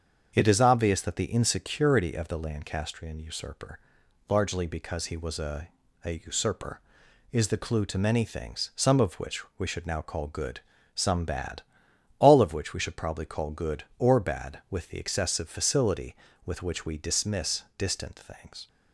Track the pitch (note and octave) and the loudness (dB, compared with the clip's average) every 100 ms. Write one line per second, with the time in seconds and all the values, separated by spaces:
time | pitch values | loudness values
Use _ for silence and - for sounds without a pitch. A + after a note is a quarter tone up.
0 | _ _ _ - G#2+ G#2 B2 B2 A2 F#2+ | _ _ _ 2 4 6 6 6 4 2
1 | - - F2+ A#2+ A#2 F#2+ - - D3 B2+ | -2 -6 -2 2 2 0 -6 0 4 4
2 | E2+ - E2+ D#2+ D#2 D2+ - D#2 D2+ - | 2 -4 -6 -4 -4 -6 -6 -6 -6 -10
3 | D#2+ D#2 D#2 - - C#2 - - _ _ | -12 -10 -10 -10 -10 -12 -14 -16 _ _
4 | _ _ - G#2 G2+ F#2 E2+ D#2+ - E2+ | _ _ 0 2 2 -2 -4 -6 -6 -8
5 | - E2 E2 D#2 D2+ D2 E2+ _ _ _ | -6 -6 -6 -6 -6 -6 -12 _ _ _
6 | F2 E2 - - A2+ F#2 - - _ _ | -8 -8 -6 -2 -2 -4 -10 -12 _ _
7 | _ _ _ A#2+ G#2 G#2+ - A2+ G2 F#2+ | _ _ _ 0 0 -2 0 0 0 0
8 | G#2 A#2 A2 - A#1 - - - - C3+ | 2 2 0 -6 -10 -8 -8 0 4 4
9 | G#2 - - - - _ F2+ - E2 D#2+ | 4 0 -8 -8 -12 _ -6 -4 -4 -6
10 | - D#2 D2 D#2+ C2+ B1 _ _ _ - | -4 -6 -6 -6 -8 -8 _ _ _ -2
11 | - F2 D#2 C2+ C2 - _ _ _ _ | 0 0 0 -4 -6 -12 _ _ _ _
12 | _ _ C3+ D3 F#2 D#2+ - F2+ - - | _ _ 10 10 8 2 -6 -6 -6 -4
13 | D#2+ D#2 D#2 - D2+ D2+ D#2+ D2+ - _ | -6 -6 -6 -6 -6 -4 -4 -4 -8 _
14 | B2 C3 F#2 C2 C2+ - _ F2+ - F2 | 4 4 2 -4 -8 -16 _ -8 -8 -10
15 | E2+ - F2+ - E2+ - - C#3+ A#2 E2 | -4 -2 -2 -4 -6 -4 0 2 2 0
16 | B1 - - _ - E2+ F2+ E2 - D#2 | -6 -14 -20 _ -10 -6 -4 -4 -6 -6
17 | E2+ - G#2 G2+ D2 - - - F#2+ - | -2 -2 -2 -4 -4 -6 -8 -6 -4 -4
18 | - - - - - - - _ _ | -8 -14 -20 -20 -18 -20 -20 _ _